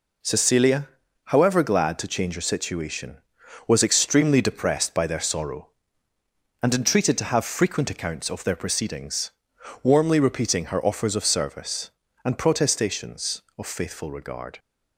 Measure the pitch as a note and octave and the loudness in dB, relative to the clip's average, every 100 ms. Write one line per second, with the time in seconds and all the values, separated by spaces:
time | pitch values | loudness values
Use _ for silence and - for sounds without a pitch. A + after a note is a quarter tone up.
0 | _ _ - A2 - B2 C3 C3+ C#3+ _ | _ _ -4 0 4 4 4 2 -4 _
1 | _ _ - C3 F#3 F#3 C3 F#2+ D#2+ D#2+ | _ _ 2 4 6 4 2 2 2 -2
2 | F#2+ - F2+ E2+ - F#2+ - F2 D2+ - | -6 -4 -4 -4 -4 -4 -4 -6 -6 -8
3 | B1 D2 _ _ - - - A2+ A#2 - | -12 -16 _ _ -20 -16 2 4 4 2
4 | - C#3+ D3+ C#3 G#2+ - F#2 D2 - - | 4 4 6 4 2 -2 -2 -2 -2 -2
5 | E2 D#2+ - E2+ D2+ C2 - _ _ _ | -2 -2 -4 -4 -6 -8 -14 _ _ _
6 | _ _ _ _ _ _ B2 B2+ A#2+ G#3 | _ _ _ _ _ _ 0 0 2 2
7 | - B2 G2+ A#2+ - - F3+ - C3+ - | 2 0 0 0 0 0 0 0 -4 -4
8 | F2+ D#2 - - - F#2 F#2+ - A2 C#2 | -6 -6 -8 -4 -4 -4 -2 -4 -4 -6
9 | C#2+ - - _ _ _ - - B2+ D3 | -6 -6 -8 _ _ _ -20 -2 4 6
10 | D#3+ D#3 C3+ - A2+ F2+ E2 F#2 G2+ - | 6 4 2 0 -2 -2 -2 0 0 0
11 | A2 G2+ - - C#2+ - - - - _ | -2 -2 -2 -2 -2 -6 -10 -10 -10 _
12 | _ _ B2 A#2+ D#3+ D#3 C#3 - G#2 - | _ _ -4 2 2 2 0 0 -2 -4
13 | A#1+ A#1 - - _ - - - F2 - | -10 -10 -8 -8 _ -14 -12 -6 -6 -6
14 | D#2 C#2+ C#2 B1 B1 - _ _ _ | -10 -8 -10 -10 -12 -14 _ _ _